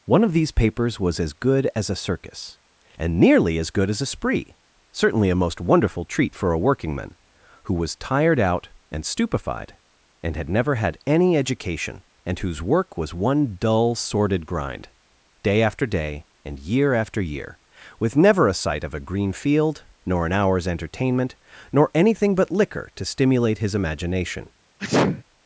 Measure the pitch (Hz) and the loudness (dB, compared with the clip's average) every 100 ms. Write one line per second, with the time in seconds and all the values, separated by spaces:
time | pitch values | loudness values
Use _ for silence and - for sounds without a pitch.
0 | - 143 226 160 156 - 110 - 120 107 | 2 2 4 2 2 2 2 2 -4 0
1 | 90 85 80 - 127 135 131 110 104 92 | -2 0 -4 -2 0 2 0 -2 -4 -4
2 | - 85 - - - - _ _ _ - | -4 -6 -8 -16 -18 -20 _ _ _ -6
3 | 82 85 196 285 95 80 82 - 95 104 | -2 4 6 6 4 0 -2 0 0 -2
4 | 135 - 240 240 - _ _ _ _ - | -6 -4 -4 -4 -6 _ _ _ _ -2
5 | 214 110 98 90 85 - 90 175 107 - | 0 2 2 2 0 -2 2 2 2 -4
6 | 85 - 127 - 92 82 110 139 80 69 | -6 -2 -2 0 0 2 0 0 -4 -6
7 | 50 - _ _ _ - - 87 82 - | -10 -18 _ _ _ -18 -4 -2 -2 -6
8 | - 135 165 147 95 87 - - _ 76 | -4 0 2 2 2 0 -6 -20 _ -8
9 | - - 233 117 - 58 52 - _ _ | -6 -4 -2 -2 -4 -8 -10 -18 _ _
10 | _ _ 82 82 73 101 143 123 98 78 | _ _ -6 -6 -2 -2 0 -2 -2 -4
11 | - 160 180 160 127 131 98 80 - 95 | 0 2 2 2 -2 -6 -6 -6 -8 -12
12 | _ _ - 92 95 80 85 165 185 - | _ _ -8 -4 -4 -4 -2 -2 -2 -6
13 | 80 87 107 147 139 92 113 110 117 117 | -8 -4 -2 0 -2 -2 0 2 2 -2
14 | - 107 104 95 78 85 69 55 - _ | -4 0 0 0 -2 -6 -6 -10 -16 _
15 | _ _ _ _ 104 107 110 - 123 92 | _ _ _ _ 0 2 2 0 -4 -2
16 | 76 73 - _ 73 71 73 123 143 117 | -4 -8 -14 _ -14 -12 -2 0 2 0
17 | 110 110 87 69 - - _ - - - | -2 -4 -4 -6 -12 -18 _ -20 -20 -4
18 | 113 139 196 190 120 92 87 76 73 73 | 0 6 6 8 4 2 -2 -4 -6 -8
19 | 69 95 101 92 143 151 156 143 - _ | -6 -4 -2 -2 0 2 2 -2 -16 _
20 | - 90 82 95 98 92 87 85 80 - | -2 0 2 2 2 2 0 -4 -8 -4
21 | 131 127 127 - _ - - 139 151 156 | -2 -2 -4 -8 _ -20 -2 2 2 4
22 | 208 214 202 185 185 190 208 - - - | 2 2 0 2 0 0 0 -2 -12 -10
23 | 95 - 131 127 117 110 107 101 85 76 | -10 0 2 4 2 0 -2 -2 -2 -2
24 | 87 92 87 - - _ _ _ - - | -2 -2 -4 -8 -14 _ _ _ -2 0
25 | - 151 - _ | 0 -2 -12 _